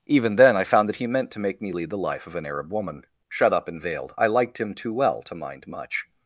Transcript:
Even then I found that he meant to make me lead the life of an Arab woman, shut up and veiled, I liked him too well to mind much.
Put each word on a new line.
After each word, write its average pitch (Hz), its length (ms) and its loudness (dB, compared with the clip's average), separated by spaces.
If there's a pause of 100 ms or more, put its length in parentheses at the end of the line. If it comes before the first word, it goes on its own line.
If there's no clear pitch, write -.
Even 113 300 2
then 123 200 8
I 95 80 2
found 107 260 4
that 107 80 -6
he 123 100 -4
meant 123 240 -2
to - 80 -12
make 98 220 -4
me 101 100 -6
lead 85 200 -4
the 101 80 -6
life 76 300 -4
of 85 80 -16
an 82 100 -6
Arab 73 260 -8
woman, 90 340 -8 (240)
shut 110 240 4
up 85 140 0
and 82 140 -10
veiled, 78 360 -6
I 117 100 4
liked 120 320 2
him 104 160 -4
too 113 180 -6
well 113 300 0
to - 120 -12
mind 71 320 -10
much. - 400 -8 (180)